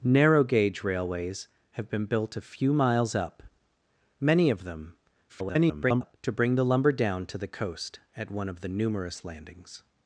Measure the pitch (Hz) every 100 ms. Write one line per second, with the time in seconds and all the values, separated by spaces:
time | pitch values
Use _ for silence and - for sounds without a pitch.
0 | 123 135 151 156 127 117 104 101 101 92
1 | 90 87 87 95 - _ _ - 104 107
2 | 104 113 110 107 - - 135 147 131 117
3 | 117 110 85 _ - _ _ _ _ _
4 | _ _ 143 170 165 98 90 80 78 -
5 | _ _ _ - 95 151 165 107 127 120
6 | - _ - 113 120 127 127 127 143 127
7 | 110 92 92 95 95 - 101 82 - -
8 | _ - 104 101 98 90 92 98 113 104
9 | 90 - 87 78 78 87 90 - _ _